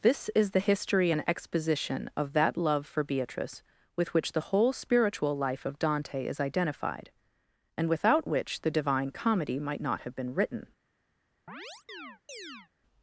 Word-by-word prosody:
This 240 +6 +3
is 215 -2 +4
the 190 - +3
history 195 -2 +3
and 155 -2 0
exposition 160 -5 -1
of 145 -1 -3
that 155 +1 +4
love 150 -4 +1
for 150 +1 -2
Beatrice 135 -4 -4 0.3
with 175 0 -1
which 165 -2 +1
the 160 +3 -3
whole 220 +6 +5
spiritual 205 - +1
life 135 -1 -3
of 140 +1 -5
Dante 150 -4 -1
is - - -5
identified, 145 +2 -2 0.7
and 165 0 +1
without 235 - +4
which - - -2
the 160 - +1
"Divine 140 -3 0
Comedy" 175 - 0
might 145 0 -4
not 135 -4 -2
have 125 +1 -10
been 125 0 -5
written. - - -1
155 Hz, 145 wpm, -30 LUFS, 140-180 Hz, 0.7 s, whole